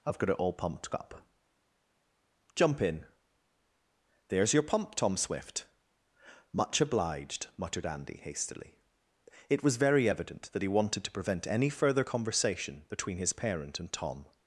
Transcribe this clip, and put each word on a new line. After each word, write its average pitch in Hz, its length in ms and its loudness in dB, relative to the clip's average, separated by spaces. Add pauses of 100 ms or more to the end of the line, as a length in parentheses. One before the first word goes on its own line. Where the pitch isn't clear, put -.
I've - 120 -4
got 98 120 0
it 95 80 2
all 90 160 0
pumped - 400 -4
up. - 320 -10 (1300)
Jump 151 260 4
in. 80 240 0 (1200)
There's 98 240 2
your 147 100 6
pump, 202 320 -2
Tom 98 200 2
Swift. - 520 -6 (840)
Much - 300 0
obliged," 82 680 -2 (100)
muttered 87 280 -6
Andy 73 320 -6
hastily. - 640 -10 (680)
It 143 140 4
was 139 140 6
very 139 320 6
evident - 460 -2
that 98 80 0
he 95 60 0
wanted 104 360 2
to - 80 -6
prevent 95 340 -2
any 123 240 2
further 139 340 2
conversation 107 880 -2
between 98 280 -4
his 90 160 -2
parent 80 460 -4
and 85 120 -8
Tom. 71 360 -6 (200)